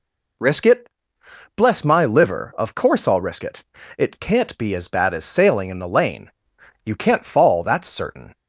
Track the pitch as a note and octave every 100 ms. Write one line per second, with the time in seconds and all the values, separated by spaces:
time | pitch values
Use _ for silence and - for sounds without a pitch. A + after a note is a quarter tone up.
0 | _ _ _ _ B2 D#3 A3+ A#3+ _ _
1 | _ _ _ - - - A#3+ G3 D3 E3
2 | C#3+ B2 A2 F2+ - - A2 - B3+ D4+
3 | - F#2+ F2+ - - - _ _ - -
4 | - - - A#3 A#3+ - G#2+ F2+ F2 F#2+
5 | F#2 E2 - - G3 A2 F#2 F#2 F2+ A2+
6 | D3 B1 - _ _ _ - _ - G#2+
7 | G#3+ B3 - C#3+ C#3 F2 F2 D#3 - -
8 | E2+ C2+ A1+ _